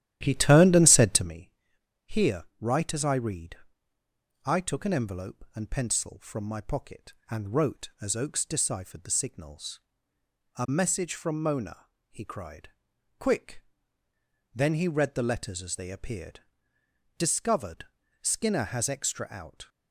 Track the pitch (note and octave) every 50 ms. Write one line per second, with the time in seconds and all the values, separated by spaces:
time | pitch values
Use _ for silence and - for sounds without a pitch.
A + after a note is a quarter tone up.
0 | _ _ _ _ - C#3 B2+ - - - C#3+ D#3 F3+ F#3+ F3 F3 E3+ D#3 - -
1 | A#2+ G2 - - F#2 E2+ D#2+ E2+ F2 _ _ _ _ _ _ _ _ _ _ _
2 | _ _ - G#3+ G3+ C#3+ G2 E2+ - _ _ _ G#2+ A#2 B2+ D#3 E3+ - - D3+
3 | D3 D3 C#3 C3 A#2 A2+ F#2+ E2+ E2 E2 - - - - _ _ _ _ _ _
4 | _ _ _ _ _ _ _ _ _ C3+ D3+ F#3 F3+ - D3+ C3+ - E3 F3 C3+
5 | A#2 G2 F#2+ F2+ F#2 G2+ - _ - - _ A2+ G#2+ - - C#3+ B2 A2 - -
6 | - - - G2 - - - A2 G#2 G#2+ G#2+ G#2+ - - D3 C3+ - - - -
7 | _ - - _ _ - A2+ A2 G2+ G2 G#2+ D3 D#3+ A#2 - _ - - _ _
8 | G#2 G2+ - A2 B2 - - - - _ D#3 A#2+ - - B2 F#2+ F#2 - - F2
9 | - A2 - - - B2+ _ - E2 C#2+ D2 - - - - - _ _ _ _
10 | _ _ _ _ _ _ _ _ _ _ _ - B2 B2+ C3+ E3+ F#3+ F3 - -
11 | F3+ E3+ - - - E3+ D#3 D#3 D#3 D#3 D3 C3+ G#2+ E2 D#2+ - - _ _ _
12 | _ _ _ - G#2+ - - G#2 F2+ D#2 D2+ D#2 - - _ _ _ _ _ _
13 | _ _ _ _ - C4+ A3+ - _ - - - _ _ _ _ _ _ _ _
14 | _ _ _ _ _ _ _ _ _ _ _ G#2+ C#3 D#3 D#3+ D#3 F3+ F3+ D3 D3+
15 | D3 C3+ _ C3+ A#2+ A#2+ A#2+ - - - F#2 F2+ F#2+ F2 - - F#2 F2+ F#2+ -
16 | - - A#2 F2+ D#2 - - - _ _ _ _ _ _ _ _ _ _ _ _
17 | _ _ _ _ E3 D#3 - - _ A#3 A3+ E3 G#2 E2+ D#2+ _ - _ _ _
18 | _ _ _ _ - - - - - A3 G3+ D#3 A2 - - A#2+ A2+ - C#3 C3+
19 | - - - - A#2 - A2 G2+ E2 D2 _ _ - _ _ _ _ _